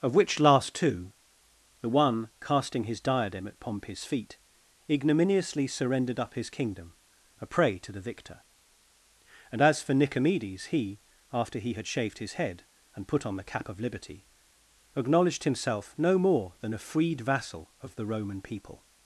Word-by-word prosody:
Of - - 0
which 410 - +5
last 140 -4 +7
two, 90 +2 -1 0.7
the 115 - -3
one, 120 -5 +3
casting 135 -5 0
his 110 -2 -6
diadem 105 -7 -1
at 105 - -14
Pompey's 100 -1 -8
feet, - - -5 0.5
ignominiously 155 +1 +3
surrendered 130 -1 -1
up 120 +1 -4
his 120 -5 -5
kingdom 95 -10 -6 0.4
a - - -10
prey 90 - +2
to - - -13
the 100 -1 -11
victor; - - -12 1.1
and - - -3
as 150 +1 +7
for 145 - -1
Nicomedes, 140 - +2
he, 100 0 -3 0.3
after 120 -4 -2
he 120 -1 -4
had 110 0 -9
shaved 115 -5 -3
his - - -8
head - - -4 0.3
and 100 -1 -11
put 145 +1 -1
on 100 - -5
the 95 - -8
cap - - -7
of - - -11
liberty, - - -8 0.7
acknowledged 160 +6 +3
himself 115 -7 -1
no 180 +4 +5
more 150 - +2
than 110 -2 -5
a 110 - -7
freed 160 -1 0
vassal 115 -10 -3
of 135 - -15
the 110 -3 -6
Roman 105 -3 -5
people. 105 0 -13
125 Hz, 165 wpm, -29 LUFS, 105-145 Hz, 1.1 s, last